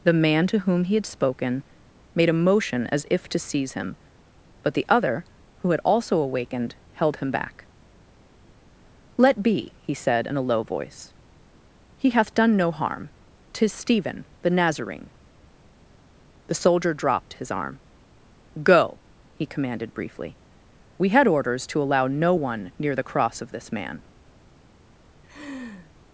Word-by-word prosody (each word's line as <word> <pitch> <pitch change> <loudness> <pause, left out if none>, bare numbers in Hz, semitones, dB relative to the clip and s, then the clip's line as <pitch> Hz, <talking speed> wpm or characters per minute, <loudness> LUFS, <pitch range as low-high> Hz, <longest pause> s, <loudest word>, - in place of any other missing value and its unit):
The 170 -2 +6
man 160 +1 +4
to 220 +3 +1
whom 180 -3 +1
he 200 +4 +1
had 215 -2 +1
spoken 130 -2 -2 0.5
made 170 -1 +5
a - - +4
motion 170 - +2
as 145 +1 -2
if 180 - 0
to 170 - -1
seize 140 -5 -3
him, - - -7 0.7
but - - 0
the - - -1
other, - - +3 0.3
who 180 - -1
had 155 - +2
also 210 0 +3
awakened, 125 -4 -3 0.2
held 155 -4 0
him 135 -1 -4
back. - - -6 1.5
"Let 255 -4 +6
be," 210 -5 0
he 150 - -5
said 115 -3 0
in 140 - -4
a 130 -2 -2
low 115 -2 +1
voice; - - -9 0.8
"he 265 -1 +3
hath 225 -3 +2
done 225 -1 +5
no 175 -4 +3
harm; 155 -1 -5 0.4
'tis 220 -3 +1
Stephen, 230 -5 -1 0.2
the 175 - +1
Nazarene." 160 - 0 1.4
The - - -3
soldier 175 -1 +4
dropped 150 - -1
his - - -11
arm. - - -6 0.8
"Go," - - +6 0.3
he 155 - -5
commanded 120 -6 -6
briefly; - - -9 0.6
"we 190 +3 +2
had 280 +6 +7
orders 130 -4 +1
to 150 - -1
allow 135 -2 +2
no 165 +7 +2
one 115 - -3
near 145 -2 -2
the 130 - -4
cross - - 0
of - - -11
this - - -12
man." - - -8
160 Hz, 145 wpm, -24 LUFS, 135-185 Hz, 1.5 s, had